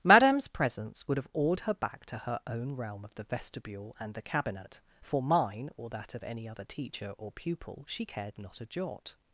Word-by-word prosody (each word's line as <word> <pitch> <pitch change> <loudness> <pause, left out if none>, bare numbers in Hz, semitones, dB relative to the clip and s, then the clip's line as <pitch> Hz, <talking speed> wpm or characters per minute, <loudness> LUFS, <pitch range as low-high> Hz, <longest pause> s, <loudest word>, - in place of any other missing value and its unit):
Madame's 270 +8 +12
presence 110 -6 -1
would 140 -2 +2
have 135 - -2
awed 160 +4 +3
her 215 -2 +1
back 145 -8 -4
to - - -5
her 120 -1 -3
own 125 +3 -4
realm 105 -5 -7
of 105 - -16
the 110 - -8
vestibule 105 -2 -3
and 110 -1 -7
the 115 - -6
cabinet, 110 - -3 0.2
for 140 - +1
mine, 135 - +3
or 115 0 -9
that 105 0 -8
of 120 - -8
any 115 -1 -7
other 110 -3 -10
teacher 105 -6 -7
or 105 -1 -9
pupil, 165 -3 -7
she 230 - -2
cared 105 - -8
not 100 +3 -10
a - - -9
jot. 180 +8 -6
120 Hz, 205 wpm, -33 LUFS, 105-150 Hz, 0.2 s, Madame's